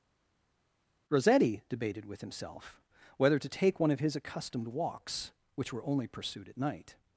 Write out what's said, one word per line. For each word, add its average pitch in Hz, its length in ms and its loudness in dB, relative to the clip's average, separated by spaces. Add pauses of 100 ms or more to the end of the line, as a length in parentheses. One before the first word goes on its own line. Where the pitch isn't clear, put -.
(1080)
Rossetti 151 600 6
debated 110 340 -4
with 101 160 -10
himself - 640 -12 (340)
whether 139 240 6
to 139 80 -8
take - 320 2
one 160 100 4
of 135 100 2
his 147 160 0
accustomed 135 520 -6
walks, - 640 -8 (240)
which - 160 -4
were 123 120 -6
only 139 220 0
pursued 98 420 -10
at - 100 -16
night. 123 400 -6 (200)